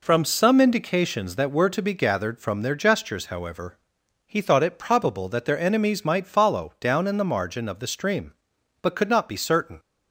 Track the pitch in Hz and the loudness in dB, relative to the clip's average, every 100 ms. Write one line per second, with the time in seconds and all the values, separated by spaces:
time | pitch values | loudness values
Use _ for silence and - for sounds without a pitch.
0 | - 165 156 - 233 262 262 233 - 180 | 4 2 2 2 6 6 6 2 0 0
1 | 175 117 92 90 139 143 190 185 196 190 | 0 -2 -6 -4 -2 2 0 0 -4 0
2 | 117 98 107 117 - 104 123 147 214 220 | 0 2 -2 -4 -4 -2 -4 0 2 2
3 | - 98 - 90 87 85 87 _ _ _ | -2 -10 -8 -8 -8 -10 -14 _ _ _
4 | _ _ _ 214 - 139 165 - - 240 | _ _ _ -4 2 2 2 -4 0 0
5 | 151 98 92 117 - 147 170 220 208 202 | 0 -4 -4 -4 -2 -2 0 0 0 -2
6 | 151 185 185 - 208 110 78 _ 120 143 | -2 -2 0 2 2 0 -6 _ -2 0
7 | 190 202 190 107 90 120 113 90 123 - | 0 -2 -2 -2 -2 -4 -6 -6 -8 -6
8 | 190 175 76 _ _ _ _ _ 180 - | -4 -4 -8 _ _ _ _ _ -4 -2
9 | 202 226 - - - 165 - 80 _ _ | 2 2 0 -8 0 0 0 -18 _ _
10 | _ | _